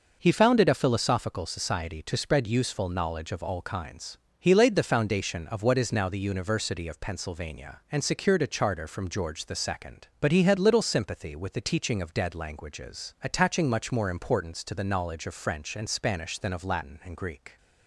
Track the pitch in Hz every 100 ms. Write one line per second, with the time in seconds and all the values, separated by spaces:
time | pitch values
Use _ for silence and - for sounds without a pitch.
0 | _ _ 175 - 220 247 160 135 135 117
1 | - 120 - - 85 - - 95 82 80
2 | - - - 147 117 117 123 - 95 90
3 | 85 82 82 87 80 90 - 98 73 64
4 | - - _ _ 175 190 247 185 - 123
5 | 107 101 - 92 78 110 110 127 117 110
6 | 95 98 98 95 90 107 - 92 82 78
7 | - 90 - 85 82 71 69 - _ 147
8 | - 156 - 190 139 - 113 82 80 -
9 | 92 107 80 78 - - - 85 67 60
10 | - _ 147 180 180 196 202 226 - 139
11 | 107 - 82 73 92 127 - 165 - 107
12 | 82 - 87 82 78 73 76 - - -
13 | - _ - - 180 - 151 110 - 120
14 | 101 87 - 110 82 82 - 98 98 95
15 | 87 82 95 - - 78 73 107 107 -
16 | 123 90 82 - 104 90 95 87 69 73
17 | 90 82 92 73 - - _ _